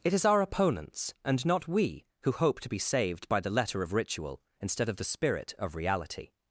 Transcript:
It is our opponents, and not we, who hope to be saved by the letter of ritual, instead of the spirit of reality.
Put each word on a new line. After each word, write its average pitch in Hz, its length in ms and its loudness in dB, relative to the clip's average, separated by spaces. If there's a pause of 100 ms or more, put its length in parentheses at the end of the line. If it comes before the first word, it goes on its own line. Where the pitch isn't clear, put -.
It 170 100 2
is 196 120 2
our 208 160 6
opponents, 165 720 0 (100)
and 135 220 0
not 175 220 2
we, 160 380 0 (180)
who 135 80 2
hope 147 300 2
to 127 80 -10
be 104 100 -4
saved 95 500 -2
by 107 100 2
the 95 120 -2
letter 107 320 0
of 85 100 -4
ritual, 78 480 -2 (180)
instead 107 300 -2
of 101 80 -6
the - 60 -6
spirit - 560 -2
of 85 160 -4
reality. 85 560 -2 (200)